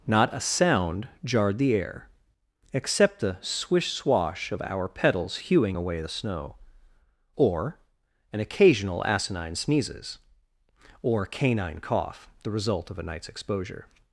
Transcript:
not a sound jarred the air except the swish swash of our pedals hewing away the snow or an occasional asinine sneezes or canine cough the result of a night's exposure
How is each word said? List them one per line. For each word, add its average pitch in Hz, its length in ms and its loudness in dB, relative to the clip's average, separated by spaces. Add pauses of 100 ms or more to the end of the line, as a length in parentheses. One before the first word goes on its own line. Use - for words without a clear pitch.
not 110 260 4
a 135 80 -8
sound 101 680 2 (160)
jarred 107 340 2
the 131 180 4
air - 340 -4 (640)
except - 460 2
the 95 220 -2
swish - 520 0
swash 92 580 0
of 107 100 -4
our 95 260 -2
pedals 95 500 0
hewing 107 400 2
away 87 260 -2
the 80 80 -6
snow 85 480 -6 (760)
or 104 440 2 (540)
an 107 80 -4
occasional 104 680 4
asinine 87 480 -2
sneezes - 640 -2 (840)
or 110 240 0
canine 98 540 0
cough - 480 -4 (140)
the 113 80 -6
result 101 400 -2
of 87 80 -10
a 82 40 -8
night's 82 260 -8
exposure - 580 -6 (260)